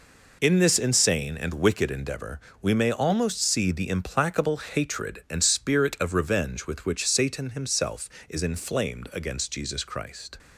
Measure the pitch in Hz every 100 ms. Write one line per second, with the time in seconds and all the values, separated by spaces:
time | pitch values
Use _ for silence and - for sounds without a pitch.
0 | - - - - 147 180 180 - 127 123
1 | - 82 71 80 82 76 95 - 73 69
2 | 69 62 53 73 - - 98 110 117 117
3 | 147 208 233 - - - 95 82 90 92
4 | - - 160 175 156 151 - - 147 -
5 | 101 - - 85 - - - 143 139 -
6 | 87 90 78 107 69 64 - 73 95 -
7 | - - 135 139 135 127 135 - - 55
8 | - - - 80 85 85 - 135 85 60
9 | 60 - 80 64 - - 71 69 - -
10 | 52 - - - -